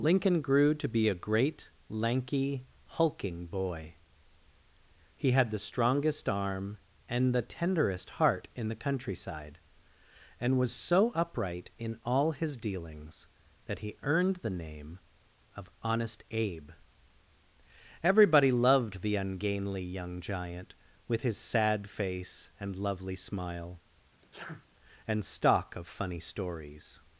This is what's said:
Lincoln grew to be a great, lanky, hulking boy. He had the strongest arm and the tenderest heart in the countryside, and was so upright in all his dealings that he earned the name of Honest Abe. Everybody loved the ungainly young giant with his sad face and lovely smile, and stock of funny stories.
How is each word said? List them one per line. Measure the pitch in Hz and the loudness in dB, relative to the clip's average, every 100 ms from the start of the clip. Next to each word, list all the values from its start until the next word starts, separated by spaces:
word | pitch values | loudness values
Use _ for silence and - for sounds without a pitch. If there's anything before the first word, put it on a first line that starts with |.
Lincoln | 135 185 190 175 | 4 4 4 2
grew | 139 139 147 | 4 4 6
to | 151 135 | 4 0
be | 113 110 | 2 2
a | |
great, | 90 - 110 139 - - _ - | 2 2 2 2 -2 -20 _ -8
lanky, | 110 117 127 131 139 135 135 131 - | -2 0 0 0 -2 0 -4 -8 -20
hulking | - - 165 - 95 85 | -12 0 0 2 -6 -6
boy. | 85 95 95 82 80 - _ _ - - _ _ _ _ _ _ _ | -4 -2 -2 -4 -10 -16 _ _ -20 -20 _ _ _ _ _ _ _
He | _ 135 | _ 4
had | 131 117 | 4 4
the | 104 | 0
strongest | - - 120 139 151 147 - | -2 2 2 4 2 0 0
arm | 101 98 95 98 107 _ _ - | 0 0 -2 -4 -8 _ _ -4
and | 123 127 | 0 2
the | 123 | 2
tenderest | 113 - 175 180 110 92 - | -2 -4 0 2 0 0 -8
heart | - 156 92 - - | 2 2 2 -6 -6
in | 110 | -4
the | 110 | -2
countryside, | 143 135 - 90 - 78 76 76 _ - _ _ _ - - - | -2 -2 -4 -6 -6 -8 -10 -16 _ -20 _ _ _ -20 -20 -4
and | 123 131 | 0 2
was | 123 | 2
so | - - 175 233 | 0 2 4 4
upright | 165 170 - 95 90 - - | 0 -2 -2 -2 -4 -10 -8
in | 113 117 - | -6 -6 0
all | 131 156 | 2 2
his | 147 160 131 | 0 -4 -4
dealings | 110 95 82 78 76 - - _ _ _ - | -4 -4 -6 -12 -12 -14 -16 _ _ _ -8
that | 101 | -6
he | 104 - | -6 -6
earned | 127 165 185 180 | 0 2 2 0
the | 110 90 | -4 -4
name | 80 76 73 90 _ _ _ _ _ - | -6 -10 -12 -14 _ _ _ _ _ -14
of | 92 _ | -14 _
Honest | 113 113 113 - - | -2 -2 -2 -6 -6
Abe. | 110 107 82 76 80 - _ _ _ _ _ _ _ - - - - | -2 -2 -4 -12 -20 -20 _ _ _ _ _ _ _ -20 -20 -20 -2
Everybody | 170 196 202 151 135 | 4 6 8 8 6
loved | 123 123 135 113 92 | 6 6 6 4 -2
the | 104 101 | 0 0
ungainly | 98 92 101 101 98 98 | 0 -2 0 0 -2 -4
young | 90 92 90 90 | -4 -6 -6 -6
giant | - 92 87 87 92 - - _ - | -6 -4 -4 -8 -12 -20 -20 _ -4
with | 117 | -2
his | 123 104 | 0 0
sad | - 117 107 107 101 | 0 2 2 0 -4
face | - 95 92 90 - - - | -4 -4 -4 -6 -8 -8 -8
and | 101 95 | -8 -2
lovely | 101 95 92 95 | -2 -2 -4 -6
smile, | - 95 90 87 85 87 _ _ _ _ _ - - 160 _ _ - - - | -4 -4 -4 -6 -8 -12 _ _ _ _ _ -14 -12 -14 _ _ -20 -14 -4
and | 107 | -2
stock | - - 143 104 - | -2 2 4 4 0
of | 92 85 | -12 -12
funny | - 92 87 | -6 -4 -4
stories. | - - 92 82 73 76 - - - | -6 -4 -6 -6 -10 -12 -12 -14 -18